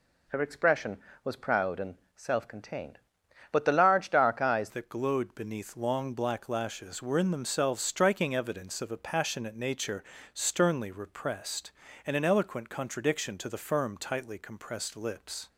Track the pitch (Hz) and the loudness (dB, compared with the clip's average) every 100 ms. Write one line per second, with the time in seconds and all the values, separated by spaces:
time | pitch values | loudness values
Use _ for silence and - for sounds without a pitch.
0 | _ _ _ 139 147 - 170 147 113 98 | _ _ _ -4 -4 2 4 4 0 -8
1 | - - 135 120 - 110 95 87 95 90 | -12 -8 -6 -6 2 4 4 -2 -6 -8
2 | _ _ - 120 - 107 - 147 78 - | _ _ -2 -2 -2 -16 -10 -10 -10 -16
3 | _ _ _ - - 151 147 147 185 190 | _ _ _ -20 0 2 4 8 8 6
4 | - 151 123 - 131 113 104 123 - 117 | 4 4 4 4 2 2 0 -8 -8 -2
5 | 135 135 107 - 107 107 101 123 120 131 | 0 0 -2 -6 -6 -6 -8 -4 0 0
6 | 131 120 120 117 - 117 113 - 95 - | -2 -2 -2 -2 -2 -4 -2 -8 -12 -10
7 | 123 147 185 156 123 - 139 123 - - | 0 2 2 0 -2 2 2 2 -4 4
8 | 185 202 156 127 117 95 92 - 113 113 | 4 4 0 0 -2 -6 -8 -8 -6 -8
9 | - 165 147 135 113 110 127 131 - 98 | -2 -2 -2 -4 -6 -4 -4 -4 -4 -6
10 | - - - - - - 175 151 101 95 | -10 -20 -16 -4 -2 4 4 4 -6 -10
11 | 98 - 143 104 - - - _ - - | -12 -6 -4 -4 -6 -8 -10 _ -20 -10
12 | - 143 156 208 - 123 117 - 127 - | -2 0 4 4 2 -6 -6 -6 -6 0
13 | 135 151 - 98 117 107 - 151 127 98 | 0 0 -4 -6 -8 -8 0 0 0 -6
14 | - 131 120 104 - 110 - 110 - 110 | -6 -6 -6 -12 -12 -14 -10 -8 -8 -6
15 | 113 92 - - - | -6 -6 -10 -12 -12